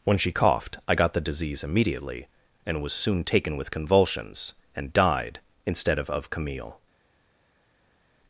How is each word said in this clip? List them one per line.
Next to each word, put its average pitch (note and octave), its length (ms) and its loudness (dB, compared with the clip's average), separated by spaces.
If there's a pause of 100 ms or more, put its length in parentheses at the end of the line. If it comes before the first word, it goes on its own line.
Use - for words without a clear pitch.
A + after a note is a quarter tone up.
When G2+ 140 4
she F#2 140 0
coughed, - 480 2 (100)
I F2 80 4
got E2+ 200 2
the F2 60 2
disease D2+ 440 -4
immediately, C#2+ 640 -2 (360)
and D#2 180 -4
was C#2+ 100 -4
soon F2+ 320 0
taken D#2+ 320 0
with C#2 160 -8
convulsions D#2 800 0 (220)
and C#2+ 180 -8
died C#2 480 2 (240)
instead E2+ 340 0
of C#2+ 120 -6
of D2 180 -4
Camille. C2+ 520 -8 (1500)